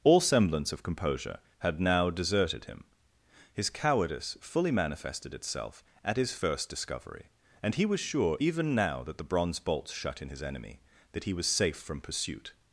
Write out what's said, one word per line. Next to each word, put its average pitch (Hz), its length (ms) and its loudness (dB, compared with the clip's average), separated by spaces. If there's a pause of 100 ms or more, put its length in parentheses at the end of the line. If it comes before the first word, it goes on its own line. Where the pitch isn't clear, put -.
All 165 160 10
semblance 92 520 4
of - 100 -8
composure 76 580 -4 (200)
had 82 200 -2
now 90 300 4
deserted 90 560 0
him. - 220 -14 (640)
His - 180 -4
cowardice 98 680 0
fully 170 320 0
manifested 76 640 -2
itself 55 500 -8 (200)
at 110 120 -2
his 127 160 0
first - 380 -2
discovery, - 560 -8 (360)
and 107 140 0
he 180 80 2
was 202 160 2
sure, 90 380 2
even 160 380 0
now 80 300 2
that 76 120 -8
the 82 80 -8
bronze 87 340 2
bolts 78 340 -2
shut - 280 -6
in 71 80 -10
his 67 160 -10
enemy, 65 380 -8 (320)
that - 120 -8
he 98 100 -2
was 85 120 -2
safe 87 300 2
from 73 240 -8
pursuit. - 540 -8 (180)